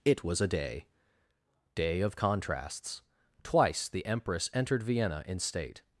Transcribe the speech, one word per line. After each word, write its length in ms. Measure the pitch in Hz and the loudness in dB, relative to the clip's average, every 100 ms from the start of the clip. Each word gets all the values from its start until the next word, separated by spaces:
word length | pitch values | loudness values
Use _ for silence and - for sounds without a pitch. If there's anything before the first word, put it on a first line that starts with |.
It 200 | - 135 | 4 2
was 180 | 85 87 | 2 0
a 60 | 101 | 2
day 400 | 85 69 57 - _ _ _ _ _ _ _ _ | 0 -2 -8 -12 _ _ _ _ _ _ _ _
day 260 | - 82 87 | -2 0 2
of 140 | 104 | 0
contrasts. 840 | - 101 101 - 67 71 - - - _ _ _ _ | 2 2 2 0 -4 -6 -10 -10 -12 _ _ _ _
Twice 440 | - 170 110 76 - | 2 4 4 2 -4
the 180 | 92 | -6
Empress 440 | - 117 - 85 - | -2 -4 -2 -2 0
entered 320 | 127 127 131 | 0 2 0
Vienna 400 | 113 120 104 76 - | 2 2 2 -2 -4
in 120 | 92 | -4
state. 440 | - 90 71 - _ _ | -4 -4 -6 -12 _ _